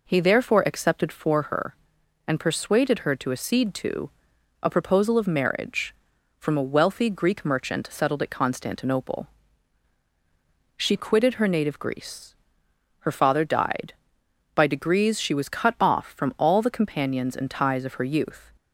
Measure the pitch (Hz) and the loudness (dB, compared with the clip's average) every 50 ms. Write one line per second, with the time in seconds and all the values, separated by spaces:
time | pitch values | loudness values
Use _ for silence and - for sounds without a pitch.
0 | _ _ 185 185 165 180 202 247 247 - 226 196 175 156 - - - 170 165 - | _ _ 0 2 4 6 4 4 4 4 4 4 4 2 -2 0 0 0 2 2
1 | 180 165 - - - 160 151 151 143 - - - - - _ _ _ _ _ _ | -4 -4 -4 -4 0 0 2 2 0 -2 -6 -6 -6 -8 _ _ _ _ _ _
2 | _ _ _ _ _ - 160 151 - 170 151 - - - 208 233 277 262 233 - | _ _ _ _ _ -4 -4 0 0 -2 -2 -2 -2 2 2 2 4 2 0 0
3 | - 147 139 - - 135 127 - - - 240 247 254 208 - - - - - - | 0 -2 -2 -2 -2 -6 -6 -4 -2 0 0 0 0 0 -4 -6 -6 -6 -4 -6
4 | 76 - _ _ _ _ _ _ _ _ _ _ - 139 - 180 - - 190 190 | -8 -10 _ _ _ _ _ _ _ _ _ _ -4 0 0 0 0 4 2 2
5 | 208 220 233 233 214 190 160 139 131 - - - - - - - - - _ _ | 4 4 2 2 2 2 0 0 0 0 -2 -4 -8 -6 -6 -6 -6 -6 _ _
6 | _ _ _ _ _ _ _ _ - - 151 143 135 131 139 147 165 196 - - | _ _ _ _ _ _ _ _ -2 -2 0 0 -2 2 4 4 4 4 2 0
7 | 233 226 190 - 180 175 208 - - 151 135 127 - - - - - - - - | -2 -2 -2 0 0 0 0 0 -2 -2 -2 -2 -2 -4 -6 -6 -6 -8 -4 -4
8 | 156 147 151 143 143 - - - 135 127 123 - - 113 - - - 131 131 131 | -2 -2 -2 -4 -4 -8 -2 -2 -2 -2 -2 -4 -6 -8 -8 -4 -4 -2 -2 -2
9 | - - - - - _ _ _ _ _ _ _ _ _ _ _ _ _ _ _ | -2 -6 -8 -8 -8 _ _ _ _ _ _ _ _ _ _ _ _ _ _ _
10 | _ _ _ _ _ _ _ _ _ _ _ _ _ _ _ - - - 202 196 | _ _ _ _ _ _ _ _ _ _ _ _ _ _ _ -8 -2 -2 -2 -2
11 | - - 220 214 226 254 240 - 220 196 180 160 147 147 147 - - - - - | 0 2 2 4 4 2 2 2 0 2 2 0 0 -2 -4 -4 -6 -6 -6 -8
12 | - - - - - - _ _ _ _ _ _ _ _ _ _ _ _ _ _ | -12 -16 -16 -16 -18 -20 _ _ _ _ _ _ _ _ _ _ _ _ _ _
13 | _ 160 - - 151 135 135 151 160 147 - 113 101 - - - - - - _ | _ -4 0 2 2 4 4 2 0 0 0 0 0 -2 -4 -6 -8 -14 -20 _
14 | _ _ _ _ _ _ _ _ _ _ _ - 156 139 147 139 - 160 180 202 | _ _ _ _ _ _ _ _ _ _ _ 2 4 4 2 -2 0 0 2 2
15 | 208 220 214 - - - 156 143 139 - - - - 226 226 _ 196 170 117 - | 2 2 0 -2 -4 -2 -2 -2 -2 -4 -6 0 0 0 2 _ 2 4 4 2
16 | - - - - 151 135 - - 151 156 180 214 220 247 - - 214 - - 156 | -2 -8 -6 -4 -4 -4 0 2 2 4 4 4 2 0 0 -2 -2 -2 0 -4
17 | 139 135 131 127 127 127 - - 135 135 - - 143 135 131 131 131 131 - - | -2 -2 -2 -2 -4 -4 -4 -6 -8 -8 -2 -2 0 0 0 -2 -4 -6 -6 -4
18 | 127 131 147 151 113 - - - - - _ _ _ _ | -4 -2 0 -2 -2 -2 -6 -18 -20 -20 _ _ _ _